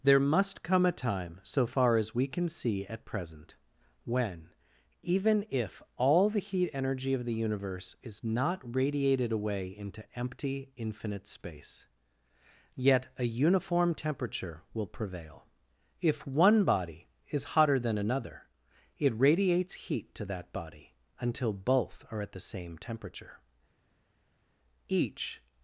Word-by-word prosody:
There 140 0 +8
must 185 +8 +2
come 180 +1 +4
a 180 - +5
time, 95 - -3
so 125 +4 +1
far 125 -1 +4
as 110 0 0
we 125 +2 +3
can 175 +6 -2
see 110 - 0
at 110 -1 -9
present, 80 -6 -8 0.5
when, 105 -10 -2 0.5
even 200 +4 +3
if 120 -7 -2
all 165 +11 +5
the 210 - +1
heat 190 -2 -1
energy 135 0 -1
of 125 -2 -1
the 120 -1 -1
universe 100 -5 -3
is 115 -4 -7
not 130 +11 0
radiated 135 -2 +2
away 105 -3 -1
into 100 +3 -9
empty 135 +2 -4
infinite 105 -3 -6
space, 75 -3 -8 0.9
yet 130 0 +4
a 125 - 0
uniform 175 +7 +3
temperature 120 - -4
will 110 -3 -3
prevail. 90 -8 -8 0.6
If 160 -4 +1
one 190 +10 +6
body 85 - 0 0.2
is 145 -1 -2
hotter 150 -4 +6
than 115 -3 0
another 115 +7 -2 0.5
it 135 -6 +2
radiates 175 - +4
heat - - -5
to - - -6
that 95 -3 -7
body - - -9 0.3
until 120 -2 -1
both 125 +6 0
are 110 -1 -3
at 100 - -7
the 95 - -9
same 85 -3 -5
temperature. 115 +6 -10 1.5
Each - - -1
125 Hz, 135 wpm, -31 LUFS, 105-145 Hz, 1.5 s, There